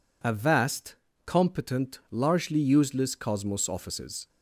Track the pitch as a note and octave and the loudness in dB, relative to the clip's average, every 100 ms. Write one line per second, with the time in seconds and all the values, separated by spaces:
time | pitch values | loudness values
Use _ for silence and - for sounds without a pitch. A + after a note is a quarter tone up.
0 | _ _ A#2+ G#2+ C3+ D3 B2+ - - - | _ _ -4 0 2 2 2 -4 -12 -20
1 | _ _ - E3+ F3+ F3+ - B2+ C3 - | _ _ 0 2 2 0 -4 -4 -4 -8
2 | _ A2 C#3+ F3 - D3+ C#3 C#3+ C#3 B2+ | _ -2 0 0 0 0 4 4 4 0
3 | C3 - - G#2 G2+ G2+ - F2+ - - | -4 -4 -4 -2 -2 -4 -4 -6 -8 -10
4 | A#1+ - - _ | -10 -14 -16 _